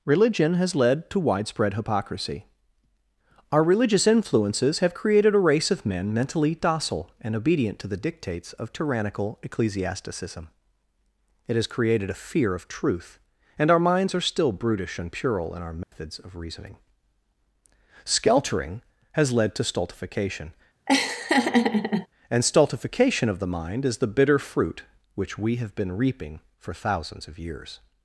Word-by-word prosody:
Religion 180 Hz, +1 st, +4 dB
has 180 Hz, 0 st, +1 dB
led 135 Hz, +4 st, +2 dB
to 200 Hz, -, 0 dB
widespread 105 Hz, -, 0 dB
hypocrisy. 110 Hz, -1 st, -4 dB, 1.0 s
Our 150 Hz, +2 st, +5 dB
religious 200 Hz, +3 st, +4 dB
influences 135 Hz, -, +3 dB
have 180 Hz, -2 st, +1 dB
created 215 Hz, -1 st, +4 dB
a 200 Hz, -3 st, +5 dB
race 155 Hz, 0 st, +4 dB
of 200 Hz, -, -2 dB
men 100 Hz, 0 st, -3 dB
mentally 150 Hz, +7 st, 0 dB
docile 160 Hz, -2 st, -2 dB
and 110 Hz, -1 st, -5 dB
obedient 115 Hz, -, 0 dB
to -, -, -9 dB
the 100 Hz, 0 st, -7 dB
dictates 95 Hz, -, -7 dB
of 115 Hz, 0 st, -11 dB
tyrannical 105 Hz, -8 st, -3 dB
ecclesiasticism. 95 Hz, -5 st, -5 dB, 1.0 s
It 120 Hz, -, -2 dB
has 115 Hz, -2 st, +1 dB
created 115 Hz, -4 st, 0 dB
a 100 Hz, -, -5 dB
fear -, -, -1 dB
of -, -, -12 dB
truth, -, -, -4 dB, 0.4 s
and 150 Hz, +2 st, +3 dB
our 170 Hz, -1 st, +8 dB
minds 180 Hz, +2 st, +2 dB
are 180 Hz, -, 0 dB
still -, -, +1 dB
brutish 100 Hz, 0 st, -3 dB
and 85 Hz, -1 st, -8 dB
puerile -, -, -3 dB
in 85 Hz, -, -10 dB
our 85 Hz, -1 st, -10 dB
methods 80 Hz, -2 st, -12 dB
of 95 Hz, -, -20 dB
reasoning. 85 Hz, -2 st, -13 dB, 1.3 s
Skeltering 95 Hz, +9 st, +2 dB, 0.3 s
has 155 Hz, -5 st, +2 dB
led 110 Hz, -3 st, +2 dB
to -, -, -2 dB
stultification, 95 Hz, -5 st, -5 dB, 1.7 s
and 120 Hz, 0 st, +2 dB
stultification 150 Hz, -, +3 dB
of 95 Hz, -4 st, -3 dB
the 95 Hz, -, -4 dB
mind 90 Hz, +8 st, -5 dB
is 125 Hz, -5 st, 0 dB
the 130 Hz, -, 0 dB
bitter 140 Hz, +7 st, +4 dB
fruit -, -, -3 dB, 0.3 s
which 95 Hz, 0 st, -6 dB
we 110 Hz, +3 st, -1 dB
have 115 Hz, -4 st, -7 dB
been 95 Hz, -4 st, -4 dB
reaping 90 Hz, -10 st, -3 dB, 0.2 s
for -, -, -11 dB
thousands -, -, -5 dB
of 75 Hz, +1 st, -18 dB
years. 80 Hz, -3 st, -12 dB
115 Hz, 145 wpm, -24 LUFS, 100-160 Hz, 1.7 s, our